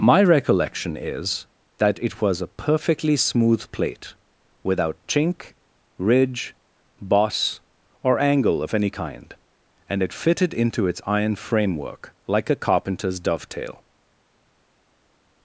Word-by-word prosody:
My 195 - +8
recollection 170 -8 +3
is - - -4 0.3
that 105 -1 +2
it 120 -2 -4
was 95 -3 +1
a 90 - -4
perfectly 155 0 +1
smooth 115 -4 +2
plate, - - -5 0.5
without 90 -4 -1
chink, 160 +4 -1 0.4
ridge, 125 +5 +2 0.5
boss, 100 +2 +2 0.4
or 130 - +3
angle 140 -3 +3
of - - -6
any 105 -2 +1
kind, 85 -8 -9 0.5
and 100 -1 -1
it 95 - -1
fitted 170 +1 +1
into 115 -4 0
its 90 -1 -3
iron 105 +1 +1
framework 100 -8 -3
like - - 0
a - - 0
carpenter's 95 -1 0
dovetail. 85 -1 -5
110 Hz, 115 wpm, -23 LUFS, 95-140 Hz, 0.5 s, My